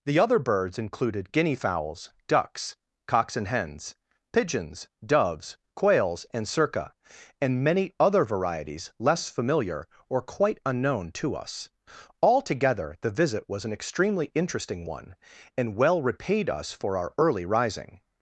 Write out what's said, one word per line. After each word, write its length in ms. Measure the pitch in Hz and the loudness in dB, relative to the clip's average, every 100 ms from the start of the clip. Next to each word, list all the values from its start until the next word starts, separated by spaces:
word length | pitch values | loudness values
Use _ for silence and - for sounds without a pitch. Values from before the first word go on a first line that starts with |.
The 140 | 143 147 | 4 4
other 220 | 190 233 | 6 4
birds 400 | 127 98 92 95 | 4 2 0 -4
included 520 | 110 - 123 104 92 | -8 -2 -2 -2 -2
guinea 220 | 151 170 | 0 2
fowls, 580 | 127 107 85 76 76 - _ | 0 -2 -2 -4 -10 -16 _
ducks, 500 | - 147 - - - - _ _ | 2 2 2 -10 -12 -12 _ _
cocks 320 | - 120 117 123 | 0 2 2 -4
and 100 | 98 | -2
hens, 460 | 120 82 73 - - _ _ _ | -4 -4 -10 -16 -20 _ _ _
pigeons, 540 | 226 190 120 78 82 - _ | 0 0 -4 -6 -14 -18 _
doves, 540 | 110 143 98 78 - - _ | 0 2 2 -2 -12 -20 _
quails, 500 | - 202 165 95 85 - | 0 4 4 2 -2 -6
and 140 | 120 110 | -6 -4
circa, 480 | - 156 98 71 _ _ - - _ | 0 0 -2 -8 _ _ -20 -20 _
and 240 | 131 127 | -2 2
many 300 | 139 190 190 _ | 2 2 -2 _
other 260 | 170 196 | 4 4
varieties 680 | 131 98 90 80 78 76 - _ | 2 0 -2 -2 -6 -8 -12 _
less 320 | 117 165 - | 0 0 -2
familiar 580 | - 120 156 98 76 - _ _ | -4 0 0 -2 -6 -10 _ _
or 140 | 127 | -4
quite 360 | - - 208 - | -4 0 0 0
unknown 460 | 135 127 135 120 85 - | -4 0 0 0 -4 -4
to 140 | 151 | -4
us. 340 | 87 - - - _ _ - - _ | -4 -8 -12 -14 _ _ -20 -20 _
Altogether 800 | 185 254 - 131 131 107 76 76 | 4 4 0 0 2 2 -4 -4
the 100 | 113 | -4
visit 320 | 104 165 107 - | 2 0 0 -6
was 160 | 101 113 | -8 -6
an 80 | |
extremely 580 | 107 - - 196 196 151 | -6 -6 0 2 2 0
interesting 520 | 151 175 - - 95 | 0 0 -4 -6 -8
one, 320 | 85 69 - - _ - - - | -8 -10 -12 -20 _ -20 -8 -4
and 200 | 117 101 | -2 2
well 240 | 143 180 | 4 4
repaid 480 | 127 - - 214 151 | 0 -2 -2 0 0
us 240 | 73 - | -4 -8
for 240 | - 104 95 | -6 -2 -2
our 160 | 87 - | -2 2
early 260 | 165 107 | 2 2
rising. 560 | 87 110 120 87 - - _ _ | 0 2 0 -4 -14 -20 _ _